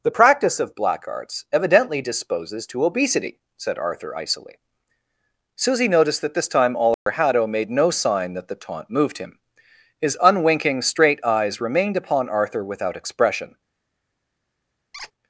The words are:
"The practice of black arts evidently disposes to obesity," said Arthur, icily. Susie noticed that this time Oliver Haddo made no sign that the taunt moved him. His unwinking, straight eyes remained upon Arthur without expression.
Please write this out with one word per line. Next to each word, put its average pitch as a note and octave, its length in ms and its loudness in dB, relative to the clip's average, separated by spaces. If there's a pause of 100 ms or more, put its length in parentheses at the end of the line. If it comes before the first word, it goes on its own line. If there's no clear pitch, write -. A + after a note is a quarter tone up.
"The D#3 80 0
practice A3+ 520 4
of A#2+ 160 -6
black F2+ 320 -2
arts - 420 -10
evidently E3+ 500 2
disposes G#2+ 680 -6
to B2+ 160 -2
obesity," F3 560 -2 (160)
said - 240 -6
Arthur, D#2+ 340 -6
icily. - 440 -8 (1000)
Susie B3 320 0
noticed D#3+ 340 4
that D3+ 120 -6
this E3+ 120 -2
time B2+ 300 2
Oliver A2+ 360 0
Haddo B2 360 2
made A2 200 -2
no C#3+ 220 2
sign F#2+ 440 -2
that F2+ 120 -10
the - 80 -10
taunt E2 380 -12
moved C3+ 300 -2
him. - 200 -14 (640)
His C3+ 200 -2
unwinking, D#3+ 600 4
straight D3 420 2
eyes A2 380 0
remained F3+ 340 -2
upon C#3 320 -2
Arthur G#2+ 360 -2
without G2 340 -6
expression. - 580 -2 (1700)